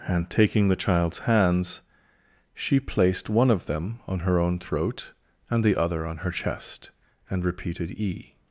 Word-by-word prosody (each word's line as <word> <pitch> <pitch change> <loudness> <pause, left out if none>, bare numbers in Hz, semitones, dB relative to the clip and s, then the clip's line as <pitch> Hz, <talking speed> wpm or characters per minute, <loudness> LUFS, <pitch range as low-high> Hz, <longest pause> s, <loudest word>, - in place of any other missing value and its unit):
And 90 -1 -1
taking 105 -1 +4
the 95 - +4
child's 85 -3 +1
hands, 90 -6 +2 0.7
she 140 - +1
placed 90 -9 +1
one 120 +4 +5
of 100 -6 +1
them 85 +11 -4
on 95 -1 -3
her 90 0 +2
own 90 +1 0
throat - - -4 0.4
and 115 -1 +1
the 105 -3 +4
other 85 -1 -1
on 80 -1 -6
her 90 +3 -3
chest, 85 - -5 0.4
and 90 -1 -2
repeated 90 -1 -4
"e." 100 -4 -6
90 Hz, 160 wpm, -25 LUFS, 85-105 Hz, 0.7 s, one